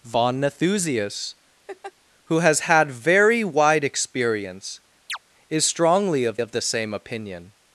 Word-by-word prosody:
Von 120 Hz, +2 st, -1 dB
Nathusius, 140 Hz, -, -3 dB, 0.9 s
who 165 Hz, -1 st, -1 dB
has 155 Hz, -3 st, +3 dB
had 155 Hz, -4 st, +3 dB
very 205 Hz, -, +3 dB
wide 155 Hz, -3 st, +2 dB
experience, 110 Hz, -8 st, -4 dB, 0.7 s
is 155 Hz, -1 st, +1 dB
strongly 165 Hz, -4 st, +1 dB
of 115 Hz, -3 st, -4 dB
of 115 Hz, -2 st, -5 dB
the -, -, -4 dB
same 110 Hz, -2 st, -3 dB
opinion. 100 Hz, -4 st, -12 dB
140 Hz, 115 wpm, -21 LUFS, 115-165 Hz, 0.9 s, has